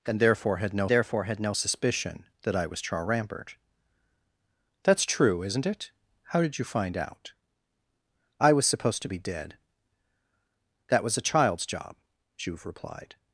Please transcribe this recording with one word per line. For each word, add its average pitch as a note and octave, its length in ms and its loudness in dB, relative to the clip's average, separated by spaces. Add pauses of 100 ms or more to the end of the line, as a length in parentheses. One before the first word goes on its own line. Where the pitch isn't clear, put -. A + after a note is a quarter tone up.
And A2 140 -2
therefore A2 380 4
had G2 160 -2
no G2 160 0
therefore A#2 360 2
had G#2+ 160 -4
no G#2+ 140 -2
suspicion - 760 -2 (140)
that F#2+ 140 -2
I F2 100 0
was D#2+ 160 -8
Charles E2+ 260 -4
Rambert? A2 500 -6 (1300)
That's F#3+ 220 4
true, F#2 380 2
isn't A2 240 -2
it? - 240 -6 (380)
How E3+ 120 2
did D#3 180 -2
you C3 60 -4
find F#2 320 -4
out? - 360 -8 (1080)
I D3 120 8
was C#3+ 140 4
supposed - 360 0
to - 60 -10
be F#2 100 -6
dead." E2 380 -8 (1300)
"That A2 140 2
was A2+ 160 -2
a - 80 -6
child's A2+ 400 2
job," - 300 -10 (380)
Juve E2+ 300 -10
replied. - 500 -14 (180)